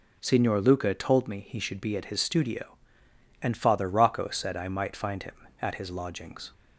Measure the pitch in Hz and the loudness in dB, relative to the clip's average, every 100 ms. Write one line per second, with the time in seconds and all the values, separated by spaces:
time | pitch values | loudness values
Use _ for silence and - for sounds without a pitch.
0 | _ _ - 127 120 104 107 139 104 92 | _ _ 2 4 4 4 6 6 4 -2
1 | - 131 120 101 - 110 - 98 110 101 | 4 2 2 -10 -10 -8 -6 -6 -4 -4
2 | - 104 - 165 123 107 - - _ _ | -4 -6 -2 0 0 -6 -10 -16 _ _
3 | _ _ _ _ 131 110 120 101 95 101 | _ _ _ _ -4 2 2 4 2 4
4 | 113 - 95 - 98 90 92 95 98 - | 4 4 -6 -4 -4 -4 -6 -4 -4 -4
5 | 104 98 - - - _ 107 - 92 90 | -6 -6 -10 -16 -20 _ -6 -6 -8 -8
6 | 87 87 85 - - _ _ | -8 -10 -14 -14 -16 _ _